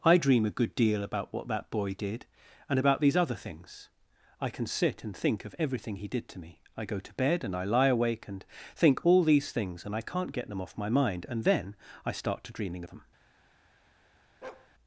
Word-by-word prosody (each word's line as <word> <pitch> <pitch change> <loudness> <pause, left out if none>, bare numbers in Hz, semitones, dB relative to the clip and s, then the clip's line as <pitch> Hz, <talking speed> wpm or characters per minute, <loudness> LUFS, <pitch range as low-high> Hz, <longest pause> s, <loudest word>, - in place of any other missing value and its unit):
I 170 +1 +9
dream 130 -9 +4
a 105 - -6
good 120 -3 +1
deal 105 -4 +2
about 100 - -4
what - - -6
that - - -3
boy 100 -2 -2
did 105 +4 -6 0.4
and 135 -2 +2
about 140 +2 +4
these 145 +3 +5
other 170 -9 +2
things. 85 -3 -13 0.5
I - - -2
can - - -5
sit - - 0
and 105 -3 -7
think 105 +4 -1
of 105 - -10
everything 125 -9 -3
he 105 - -8
did 125 +2 -4
to - - -12
me. 85 -1 -15 0.2
I 110 - -5
go 100 -1 -4
to - - -16
bed 145 +5 +1
and 95 -6 -3
I 90 0 -3
lie 125 +6 +4
awake 120 -3 +1
and 100 -1 -9 0.3
think 155 -4 +4
all 180 +1 +8
these 150 -3 +4
things 90 -7 -4
and 105 +1 -5
I 110 - -2
can't 180 +10 -4
get 125 - -5
them 100 -2 -5
off 95 - -11
my 105 -1 -3
mind 115 -9 +1
and 115 -3 -3
then 100 -1 +2 0.3
I - - -3
start - - -4
to - - -12
dreaming 90 -4 -6
them. - - -18
110 Hz, 220 wpm, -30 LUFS, 100-135 Hz, 0.5 s, I